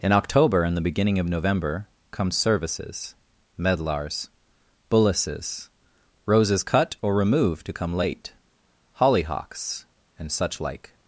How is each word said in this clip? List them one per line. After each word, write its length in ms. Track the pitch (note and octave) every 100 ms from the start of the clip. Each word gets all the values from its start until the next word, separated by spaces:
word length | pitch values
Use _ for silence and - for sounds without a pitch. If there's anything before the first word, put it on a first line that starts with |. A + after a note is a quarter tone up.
In 100 | G2
October 520 | G2+ - - D3+ F#2
and 120 | E2+
the 60 | F2
beginning 380 | E2+ D#2+ G#2 G2
of 80 | F2
November 600 | E2+ F#2 G2 D#2 E2 G#2 _ _
come 220 | - F#2
services; 800 | - A2+ G#2 D#2+ - - - - _ _ _ _
medlars; 760 | - F2+ F2 D#2 D2 D2 - - _ _ _ _ _ _
bullaces; 800 | A2 G#2+ F2+ - D2 - - - _ _ _ _ _
roses 380 | - A2 G#2 G2
cut 320 | - B2+ D#3+ -
or 160 | G#2 G2+
removed 500 | G2+ C#3+ A2 D#2 -
to 60 |
come 200 | - F2
late; 400 | F2 F2+ - - _ _ _ _ _ _ -
hollyhocks; 880 | C3 A2 D#2 C#2+ - - - - _ _ _ -
and 140 | D#2+
such 300 | - F2 -
like. 340 | D2+ C#2 - _